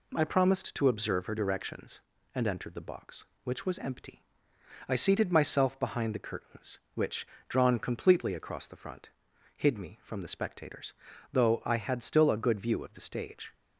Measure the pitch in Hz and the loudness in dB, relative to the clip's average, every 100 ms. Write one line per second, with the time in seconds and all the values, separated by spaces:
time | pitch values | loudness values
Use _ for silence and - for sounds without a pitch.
0 | _ - 156 185 185 190 - - 139 107 | _ -2 0 4 4 4 0 2 2 2
1 | 107 92 87 107 98 95 - - 120 - | 0 0 -2 -2 -2 -2 -6 -12 -14 -20
2 | _ _ _ 127 110 92 - 87 82 65 | _ _ _ -2 -2 -2 -8 -10 -10 -12
3 | - - - _ - 131 185 180 - 127 | -12 -18 -18 _ -6 -4 -4 -4 -6 -8
4 | - - _ _ _ _ _ - - 127 | -12 -18 _ _ _ _ _ -18 -4 2
5 | - 196 196 175 147 - 135 - 117 123 | 4 4 4 4 4 2 2 0 -4 -2
6 | 113 104 - - _ - - - _ - | -2 -4 -8 -10 _ -18 -16 -16 _ -4
7 | 104 - - - _ 131 127 123 - 120 | -2 -4 -10 -20 _ 2 4 2 -2 2
8 | 185 185 110 85 - 73 - - - 65 | 4 4 2 -4 -6 -8 -8 -12 -12 -14
9 | - _ _ _ _ _ 147 110 85 104 | -18 _ _ _ _ _ 0 2 -10 -12
10 | - 104 87 - 87 - - - - - | -8 -8 -6 -6 -6 -6 -12 -12 -16 -18
11 | - - - 131 117 113 - 117 - 123 | -20 -20 -2 2 4 2 0 -2 0 -4
12 | - 156 151 110 113 107 110 98 67 - | 2 4 4 4 2 2 0 0 -2 -8
13 | - 113 82 - - _ _ | -6 -6 -8 -12 -18 _ _